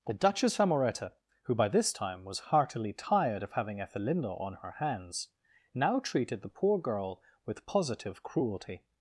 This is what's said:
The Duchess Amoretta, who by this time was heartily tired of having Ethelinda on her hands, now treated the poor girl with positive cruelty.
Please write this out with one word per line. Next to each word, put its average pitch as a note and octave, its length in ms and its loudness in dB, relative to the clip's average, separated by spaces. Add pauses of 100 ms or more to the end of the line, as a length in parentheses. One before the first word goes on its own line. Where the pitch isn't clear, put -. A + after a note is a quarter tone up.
The A2 80 -2
Duchess G3 420 2
Amoretta, C3+ 560 2 (300)
who B2+ 100 0
by G#2+ 140 6
this G#3 260 4
time F#2 320 -6
was F#2+ 260 -10
heartily B2+ 400 2
tired B2 520 2
of G2 100 -6
having G#2 300 -4
Ethelinda G#2+ 480 -2
on F#2+ 320 -6
her F2+ 100 -10
hands, G2 560 -6 (460)
now F#3 260 2
treated B2 420 -2
the - 60 -10
poor G3 320 2
girl G2+ 420 -2 (240)
with - 220 -8
positive B2+ 560 -2
cruelty. A#2 640 -4 (160)